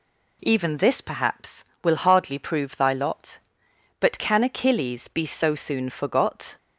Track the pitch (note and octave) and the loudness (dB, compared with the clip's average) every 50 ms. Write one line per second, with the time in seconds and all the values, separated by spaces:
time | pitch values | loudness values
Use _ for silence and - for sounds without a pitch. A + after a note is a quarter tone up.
0 | _ _ _ _ _ _ _ _ - A3 A3+ G3+ F3 D#3+ D3+ C#3 - - C4 - | _ _ _ _ _ _ _ _ 0 0 2 2 2 -2 0 2 2 2 2 2
1 | - - D3 A#2+ C3 A#2 - _ - - - - - _ _ _ - E3+ D#3+ C#3+ | -4 -8 -4 -2 -2 -2 -2 _ -12 -12 -12 -12 -14 _ _ _ 0 0 0 2
2 | - F3+ F#3 F#3 F3 - C#3 C#3 - - E3 D3+ C#3+ C3+ - - C3+ C3+ C3+ C3 | 4 6 6 6 4 0 -8 -8 -6 -4 -2 -2 -2 -4 -2 0 2 2 2 0
3 | C#3 D#3 - _ - - - - _ _ _ _ _ _ _ _ _ _ _ _ | -2 -4 -4 _ -10 -20 -20 -20 _ _ _ _ _ _ _ _ _ _ _ _
4 | - - - - - - G#3+ G#3+ A#3 B3+ - - - C4 C4 F#3+ C3+ B2 B2 A#2+ | 0 0 0 -2 -2 0 2 2 2 0 -2 0 0 2 2 2 0 -4 -4 -8
5 | - - _ E3 D#3+ D3 - - E3 D#3 D3+ D3 - - C#3+ C3 B2+ B2+ - - | -10 -6 _ -4 -4 -4 -2 0 0 0 0 0 -2 -2 -2 -2 -4 -6 -4 -6
6 | D3 C3+ - C3 F3+ G#3+ - - - - - _ _ _ _ | -6 0 2 2 2 2 -2 -8 -14 -14 -14 _ _ _ _